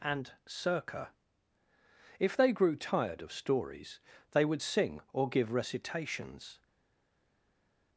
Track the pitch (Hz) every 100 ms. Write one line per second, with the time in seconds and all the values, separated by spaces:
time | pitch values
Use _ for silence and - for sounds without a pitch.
0 | 151 143 127 - - - 175 175 - -
1 | 131 _ _ _ _ _ _ _ _ _
2 | - - 190 - 262 208 185 147 - 180
3 | 110 82 80 - - 135 71 71 78 -
4 | - - _ 147 151 156 - - 139 76
5 | - 135 131 131 110 120 113 127 - 165
6 | 151 - 67 69 - - _ _ _ _
7 | _ _ _ _ _ _ _ _ _